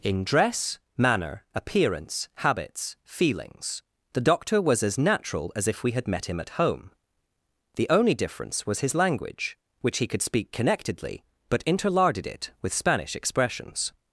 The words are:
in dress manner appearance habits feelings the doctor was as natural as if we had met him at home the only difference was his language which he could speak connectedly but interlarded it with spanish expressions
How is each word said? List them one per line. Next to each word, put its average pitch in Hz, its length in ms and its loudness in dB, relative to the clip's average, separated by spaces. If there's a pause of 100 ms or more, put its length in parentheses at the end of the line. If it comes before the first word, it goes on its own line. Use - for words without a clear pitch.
in 95 220 0
dress 175 560 2 (180)
manner 107 560 0
appearance 113 800 0
habits - 680 -2
feelings - 800 -2 (300)
the 127 80 0
doctor 170 400 4
was 143 200 4
as 104 160 0
natural 139 600 0
as 104 100 0
if - 160 -2
we 123 80 2
had 123 160 -4
met 87 200 -2
him 87 120 -4
at 82 120 -8
home 98 400 -2 (840)
the 113 140 0
only 196 260 6
difference 82 500 -6
was 104 140 -2
his 135 160 -2
language - 640 -2 (240)
which - 180 0
he 120 80 2
could - 160 -2
speak - 300 -2
connectedly - 720 -2 (240)
but 120 160 0
interlarded 180 600 2
it - 240 -10 (100)
with 95 120 -2
spanish 120 440 0
expressions - 760 -4 (220)